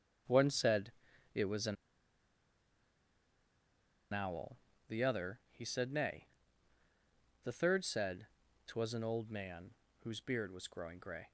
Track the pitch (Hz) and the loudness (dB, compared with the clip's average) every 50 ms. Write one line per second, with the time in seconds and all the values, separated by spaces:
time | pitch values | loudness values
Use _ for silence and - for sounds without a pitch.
0 | _ _ _ _ _ - 123 131 139 143 143 - - 117 110 104 98 113 - - | _ _ _ _ _ 6 8 8 8 8 4 4 4 4 4 4 2 -4 -14 -20
1 | - - - - _ - _ 113 107 95 104 104 107 113 101 - _ _ _ _ | -20 -20 -20 -20 _ -6 _ 0 0 2 0 0 -2 -2 -4 -4 _ _ _ _
2 | _ _ _ _ _ _ _ _ _ _ _ _ _ _ _ _ _ _ _ _ | _ _ _ _ _ _ _ _ _ _ _ _ _ _ _ _ _ _ _ _
3 | _ _ _ _ _ _ _ _ _ _ _ _ _ _ _ _ _ _ _ _ | _ _ _ _ _ _ _ _ _ _ _ _ _ _ _ _ _ _ _ _
4 | _ _ 101 101 98 95 87 80 - - 120 - _ _ _ _ _ - 113 110 | _ _ -2 -2 -2 -2 -2 -4 -6 -8 -12 -18 _ _ _ _ _ -6 -2 0
5 | 123 135 117 98 87 90 113 - _ _ - - 120 - - 131 123 123 139 151 | 2 2 2 0 -2 -4 -8 -10 _ _ -14 -10 -8 -4 -2 -2 -2 0 0 0
6 | 139 98 - - - _ _ _ _ _ _ _ _ _ _ _ _ _ _ _ | 0 0 -2 -6 -16 _ _ _ _ _ _ _ _ _ _ _ _ _ _ _
7 | _ _ _ _ _ _ _ _ - 123 120 - 165 175 190 190 180 - - 113 | _ _ _ _ _ _ _ _ -8 -8 -2 2 4 4 4 2 0 -2 -2 0
8 | 101 95 92 95 117 - _ _ _ _ _ _ _ - - 113 113 110 120 117 | 0 0 -2 -6 -12 -18 _ _ _ _ _ _ _ -8 -2 -2 -2 0 -2 -2
9 | 113 113 113 117 113 110 110 104 98 92 87 85 90 107 - _ _ _ _ _ | -2 0 -2 -2 -4 -4 -6 -6 -6 -6 -8 -10 -12 -14 -16 _ _ _ _ _
10 | - 117 110 107 - - 127 117 107 90 92 92 - - - 90 87 82 87 87 | -8 -6 -6 -6 -4 -2 -2 -2 -2 -4 -6 -10 -12 -10 -8 -8 -8 -8 -8 -10
11 | - 98 85 82 - - | -10 -8 -8 -8 -10 -12